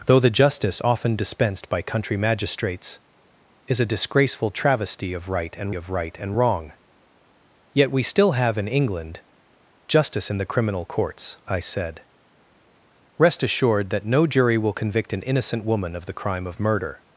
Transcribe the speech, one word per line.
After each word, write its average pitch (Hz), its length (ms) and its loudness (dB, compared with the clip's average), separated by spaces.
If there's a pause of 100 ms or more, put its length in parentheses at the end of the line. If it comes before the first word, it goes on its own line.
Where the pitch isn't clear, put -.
"Though 131 120 8
the 123 100 6
justice 113 520 2
often 117 340 0
dispensed - 540 -2
by 90 140 0
country 107 340 -4
magistrates 101 840 -2 (680)
is 127 120 0
a 120 60 4
disgraceful 113 640 0
travesty 104 640 -2
of 87 160 -8
right 85 280 -4
and 101 180 -6
of 87 160 -10
right 85 280 -4
and 101 180 -4
wrong, 95 360 0 (1000)
yet 139 180 4
we 135 120 0
still 196 300 2
have 120 240 2
in 101 120 -2
England 98 520 -2 (680)
justice 147 420 2
in 98 80 -2
the 95 80 -2
criminal 101 380 -2
courts," - 520 -4 (120)
I 95 100 -2
said. 82 460 -4 (1120)
"Rest 160 240 4
assured 107 480 2
that 101 140 -2
no 131 200 2
jury 123 320 4
will 107 160 0
convict 107 400 -2
an 95 100 -4
innocent 123 420 -2
woman 95 320 -2
of 85 100 -8
the 92 100 -10
crime 92 300 -4
of 87 140 -10
murder." 98 420 -2 (140)